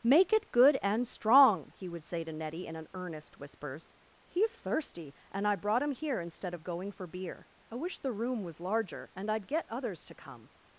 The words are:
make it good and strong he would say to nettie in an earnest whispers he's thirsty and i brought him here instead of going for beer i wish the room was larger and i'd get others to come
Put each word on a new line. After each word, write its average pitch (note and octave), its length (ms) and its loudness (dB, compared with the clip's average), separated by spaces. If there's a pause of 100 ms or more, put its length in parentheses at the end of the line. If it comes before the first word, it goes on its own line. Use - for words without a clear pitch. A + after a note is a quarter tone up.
make D4+ 300 6
it - 180 2
good C4+ 300 6
and A3 260 0
strong A3 680 6
he F#3 120 -8
would E3+ 160 -6
say E3+ 200 -2
to D#3+ 100 -6
nettie D#3 320 -4
in D#3+ 100 -6
an D#3+ 200 -8
earnest F3 440 -6
whispers C#3+ 540 -8 (320)
he's G#4+ 300 0
thirsty F#3 580 -4 (180)
and G3+ 160 -2
i G#3 80 2
brought G#3 280 0
him D4 80 -2
here C#4 280 -4
instead E3+ 360 -4
of D#3+ 100 -10
going F#3 280 -4
for F#3+ 140 -10
beer F3 420 -8 (220)
i A3+ 60 -8
wish D#4+ 220 -4
the C4+ 140 -2
room A3+ 300 -2
was E3+ 200 -6
larger F3+ 520 -2
and G3+ 160 -4
i'd G#3+ 160 -2
get D4+ 220 -2
others A3+ 380 -6
to D#3 80 -14
come A#2+ 360 -16 (300)